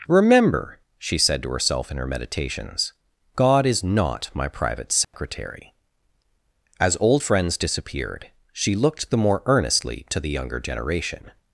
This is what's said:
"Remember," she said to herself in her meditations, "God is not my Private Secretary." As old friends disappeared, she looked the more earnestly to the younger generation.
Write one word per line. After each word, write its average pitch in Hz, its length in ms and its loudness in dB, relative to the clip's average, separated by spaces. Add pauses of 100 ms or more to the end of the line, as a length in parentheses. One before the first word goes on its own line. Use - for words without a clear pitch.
"Remember," 202 720 4 (180)
she - 220 -4
said 69 240 2
to 64 80 -6
herself 64 400 -2
in 71 60 -6
her 64 100 -4
meditations, - 880 -6 (420)
"God 135 300 4
is 123 180 0
not 90 500 0
my 69 140 -4
Private 58 440 -6
Secretary." - 840 -6 (1040)
As 92 200 2
old 131 240 4
friends 90 360 2
disappeared, - 720 -6 (240)
she - 220 0
looked 139 340 0
the 120 80 2
more 107 280 2
earnestly 71 640 0
to - 100 -2
the 78 100 -4
younger 64 300 -6
generation. 65 720 -6 (220)